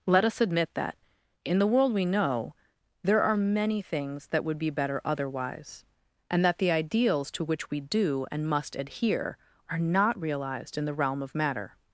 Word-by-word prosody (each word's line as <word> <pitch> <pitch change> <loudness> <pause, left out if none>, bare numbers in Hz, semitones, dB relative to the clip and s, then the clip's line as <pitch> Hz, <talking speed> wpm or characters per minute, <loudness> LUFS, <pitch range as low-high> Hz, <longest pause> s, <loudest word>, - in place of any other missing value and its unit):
Let 185 +3 +7
us 225 +1 0
admit 170 -7 +2
that, - - -4 0.5
in 180 +2 +2
the 200 - +5
world 255 +2 +5
we 195 -3 +1
know 180 - 0 0.5
there 210 +4 +5
are 220 -1 +3
many 210 +1 +1
things 145 -5 -5
that 160 - 0
would 155 -1 -2
be 160 0 -1
better 140 -2 -2
otherwise, 135 -4 -4 0.4
and 175 0 +3
that 175 -1 +4
the 185 -2 +3
ideals 160 - +2
to - - -3
which 160 -1 -3
we 145 - -3
do 140 -3 0
and 155 +1 -3
must 145 -1 -1
adhere 145 - -2 0.3
are 165 - -2
not 195 +6 +3
realized 140 -5 -4
in 150 - -1
the 150 - -2
realm 140 -2 0
of 135 +1 -9
matter. 140 -10 -2
160 Hz, 185 wpm, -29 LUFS, 140-200 Hz, 0.5 s, Let